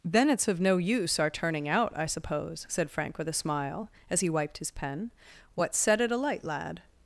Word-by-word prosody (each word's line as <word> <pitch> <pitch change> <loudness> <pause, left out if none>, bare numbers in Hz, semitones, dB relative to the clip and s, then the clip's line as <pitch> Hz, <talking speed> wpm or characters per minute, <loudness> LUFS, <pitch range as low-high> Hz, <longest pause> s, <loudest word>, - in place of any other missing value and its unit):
"Then 230 - +5
it's 245 -6 +3
of 200 -5 +1
no 190 0 +5
use 185 -1 +2
our 155 -1 +4
turning 155 -2 -2
out, 220 +8 +2
I 155 +1 -2
suppose?" 160 +1 -4
said 175 -5 -1
Frank 155 +2 -5
with 160 - -4
a 160 - -3
smile, 150 +7 -2 0.2
as 180 - +3
he 180 -3 +1
wiped 150 -2 -2
his 155 - -5
pen; 145 +11 -7 0.4
"what - - -1
set 215 +1 +5
it 240 0 +2
alight, 265 +5 -1
lad?" - - -6
170 Hz, 215 wpm, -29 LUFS, 155-215 Hz, 0.4 s, Then